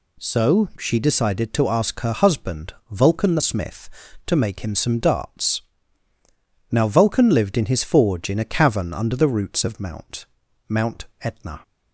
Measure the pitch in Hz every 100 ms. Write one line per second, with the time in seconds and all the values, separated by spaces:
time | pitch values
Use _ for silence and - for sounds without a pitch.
0 | _ _ - 120 113 196 214 - - 117
1 | 110 - 110 98 113 - 117 113 110 -
2 | 117 110 196 156 - 78 85 - _ 98
3 | 139 165 190 160 - 107 - - - -
4 | - - - 165 107 98 110 104 123 117
5 | 165 92 - - - - _ _ _ _
6 | _ _ _ _ _ _ _ 117 110 117
7 | 208 - 240 139 101 117 101 127 - 160
8 | 107 90 - 98 110 - 151 107 87 80
9 | 113 123 151 113 98 - 104 110 95 78
10 | - - - _ _ _ _ 110 113 110
11 | - _ 117 - 85 76 _ _ _